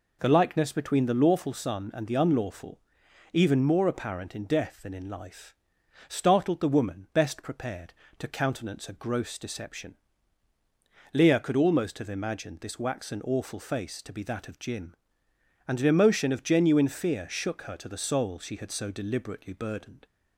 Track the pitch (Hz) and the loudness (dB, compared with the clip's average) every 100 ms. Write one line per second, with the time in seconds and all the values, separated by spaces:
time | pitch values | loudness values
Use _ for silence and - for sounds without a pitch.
0 | _ _ 123 156 180 - 147 - 143 139 | _ _ 4 4 4 0 -2 -4 0 0
1 | 123 120 151 180 139 123 135 101 101 127 | 2 4 4 4 -2 -6 -6 -6 -8 -10
2 | 110 123 170 135 98 - 98 - _ _ | -2 2 4 4 0 -8 -16 -18 _ _
3 | _ _ _ 170 175 135 139 170 190 - | _ _ _ 2 4 4 4 4 2 -2
4 | 113 90 92 107 101 156 117 - 95 95 | -8 -8 -8 -10 -2 -2 -2 -10 -14 -10
5 | 95 95 95 - - _ _ _ _ - | -10 -10 -12 -18 -20 _ _ _ _ -20
6 | - - 175 190 - 170 156 143 110 87 | -12 0 4 4 2 -2 4 4 2 -4
7 | 95 160 147 - - - 123 90 85 _ | 0 2 2 -2 -12 -10 -10 -10 -14 _
8 | - _ - - 135 127 110 67 - 101 | -20 _ -12 -2 -2 -2 -8 -10 -14 -10
9 | 117 120 113 - 110 - 113 - 82 - | -4 -4 -4 -10 -12 -10 -12 -12 -16 -20
10 | _ _ _ _ _ _ _ _ _ _ | _ _ _ _ _ _ _ _ _ _
11 | - 135 165 123 - 127 170 156 107 - | -4 6 6 6 2 2 4 4 0 -6
12 | 104 98 107 107 - 82 104 - 120 - | -8 -6 -4 -6 -10 -12 -12 -6 -6 -6
13 | - 110 - 131 - 101 - 139 90 - | -8 -8 -2 -2 -2 -12 -6 -6 -6 -12
14 | - 104 101 107 - - - 117 85 _ | -12 -10 -8 -8 -10 -12 -8 -8 -10 _
15 | _ _ _ _ _ _ - 127 147 160 | _ _ _ _ _ _ -6 2 4 6
16 | 214 - 139 127 - 165 170 147 139 - | 6 4 0 -2 2 4 6 6 4 0
17 | 180 120 - - 185 - - 90 98 98 | -4 -4 -6 -6 -6 -8 -12 -12 -12 -8
18 | - 143 110 87 - - 107 - 104 98 | -2 0 0 -4 -10 -12 -8 -8 -6 -6
19 | 101 123 110 - - 92 110 104 - - | -4 -4 -4 -12 -12 -8 -6 -6 -10 -20
20 | _ _ _ | _ _ _